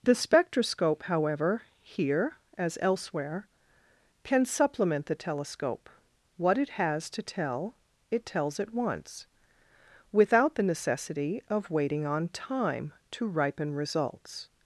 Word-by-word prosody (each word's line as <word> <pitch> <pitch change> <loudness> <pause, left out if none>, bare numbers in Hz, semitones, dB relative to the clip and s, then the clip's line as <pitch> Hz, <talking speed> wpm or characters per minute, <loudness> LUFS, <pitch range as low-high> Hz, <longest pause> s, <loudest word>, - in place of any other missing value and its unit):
The 245 -1 +7
spectroscope, 230 - +4
however, 160 +5 +1 0.2
here 150 - -1 0.2
as 170 -3 -2
elsewhere, 185 -1 -1 0.8
can 260 -1 +4
supplement 225 - +2
the 160 - -2
telescope; 150 -3 -5 0.5
what 180 +1 +4
it 280 0 +1
has 160 -6 -1
to 220 - -5
tell, 180 - -4 0.3
it 230 +1 -1
tells 150 -4 -2
at 205 +3 -4
once, 240 0 -4 0.8
without 230 +8 +6
the 220 - +2
necessity 160 - -2
of 210 -2 -1
waiting 150 -1 0
on 155 +4 -1
time 245 - -3 0.2
to 235 - -3
ripen 150 -4 -1
results. 150 0 -4
175 Hz, 120 wpm, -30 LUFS, 150-225 Hz, 0.8 s, The